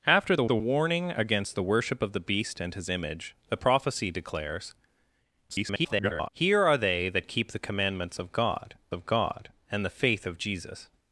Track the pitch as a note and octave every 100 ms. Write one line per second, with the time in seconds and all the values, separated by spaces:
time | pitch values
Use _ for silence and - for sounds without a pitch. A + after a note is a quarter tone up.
0 | - F#3 - F3 A#2 A2+ A2 C#3 D#3+ E3+
1 | F3 D#3+ G#2+ G#2+ G2 - F#2 A2 - -
2 | G2+ G2 F2 G2+ - - F2+ F#2+ F2 F2+
3 | D#2 D#2+ - _ _ A2+ C3 C3+ - -
4 | G2 E2+ - E2 D2+ E2+ - - _ _
5 | _ _ _ _ _ - G#2 G2 E3 G#2
6 | G2 E2+ - - F3+ G#3 F3+ C#3+ G2+ F2+
7 | F2+ F#2 - - A2 G#2+ - G2+ G2 F#2+
8 | F2 - F2+ - A2+ E2+ - - _ F2+
9 | - A2+ G2 - - _ _ G#2 F#2+ -
10 | C3 G#2+ F#2 E2+ G#2 F#2+ D2+ D2+ - _
11 | _